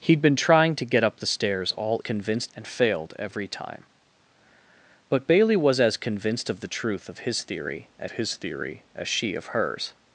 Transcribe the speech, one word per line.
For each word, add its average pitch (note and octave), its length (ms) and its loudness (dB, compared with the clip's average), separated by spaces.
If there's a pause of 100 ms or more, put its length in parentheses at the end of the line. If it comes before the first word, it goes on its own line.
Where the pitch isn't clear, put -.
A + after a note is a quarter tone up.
He'd D#3+ 200 4
been D3 140 6
trying D#3+ 400 6
to C3 100 -4
get A#2 180 4
up G#2+ 160 0
the G#2+ 60 -6
stairs G2 520 -2
all A2 240 -2
convinced A2 580 -4
and A2 100 -14
failed F#2 500 0
every G2+ 300 -8
time." - 360 -12 (1300)
But C3+ 180 0
Bailey G#3+ 280 6
was C#3+ 240 4
as A2+ 160 4
convinced A2 540 -4
of G2 120 -6
the G2+ 60 -8
truth G2+ 400 -6
of F2+ 120 -14
his - 240 -4
theory D2 440 -8 (120)
as - 120 -8
his - 260 -6
theory C#2+ 460 -8 (120)
as - 120 -8
she G2+ 280 -4
of E2 120 -8
hers. E2+ 460 -4 (220)